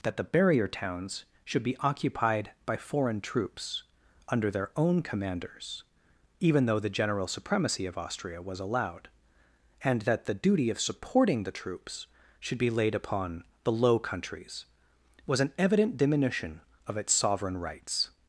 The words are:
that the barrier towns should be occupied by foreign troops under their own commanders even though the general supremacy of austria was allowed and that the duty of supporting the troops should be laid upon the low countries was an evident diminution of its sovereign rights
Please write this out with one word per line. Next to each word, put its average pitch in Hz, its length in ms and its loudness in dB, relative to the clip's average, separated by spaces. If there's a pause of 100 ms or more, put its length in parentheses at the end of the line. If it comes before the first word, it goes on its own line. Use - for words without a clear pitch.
that 107 140 -2
the 104 60 -4
barrier 156 440 4
towns 92 580 -6 (200)
should 127 180 0
be 123 180 -2
occupied 113 680 0 (140)
by 113 120 -2
foreign 123 440 -2
troops - 640 -4 (460)
under 107 200 0
their 98 260 -4
own 175 260 2
commanders - 840 -6 (560)
even 147 260 4
though 110 140 4
the 104 100 -2
general 101 380 0
supremacy 131 580 -2
of 90 140 -6
austria 87 420 -8
was 92 180 -8
allowed 98 500 -4 (760)
and 127 180 2
that 110 220 2
the 110 100 -2
duty 147 360 2
of 101 100 -4
supporting 160 640 2
the 92 80 -6
troops - 540 -12 (340)
should - 180 -6
be 120 120 2
laid 110 260 2
upon 92 480 -4 (200)
the 120 80 2
low 117 280 6
countries - 680 -8 (600)
was 135 160 2
an 160 160 2
evident 196 400 4
diminution 135 640 2 (260)
of 104 80 -6
its 107 160 -2
sovereign 95 460 2
rights - 520 -6 (180)